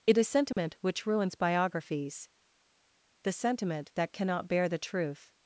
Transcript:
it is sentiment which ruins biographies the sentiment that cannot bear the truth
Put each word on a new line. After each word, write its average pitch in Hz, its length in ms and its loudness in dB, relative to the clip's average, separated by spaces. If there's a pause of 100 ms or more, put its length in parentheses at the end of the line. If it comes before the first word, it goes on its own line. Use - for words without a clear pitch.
it 220 100 8
is 226 100 4
sentiment 190 540 0
which - 240 -2
ruins 214 300 0
biographies 175 920 -2 (960)
the 190 100 -2
sentiment 185 640 -2
that 170 180 -2
cannot 180 340 -2
bear 180 220 2
the 170 80 -2
truth 160 560 -4 (120)